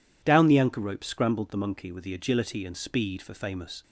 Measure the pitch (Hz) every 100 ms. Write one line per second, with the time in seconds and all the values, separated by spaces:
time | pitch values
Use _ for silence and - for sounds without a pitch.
0 | _ _ - 151 160 143 127 120 101 98
1 | - - 117 110 110 101 98 95 90 90
2 | 95 90 - 120 110 110 92 87 - 127
3 | 104 92 - - 104 92 85 - _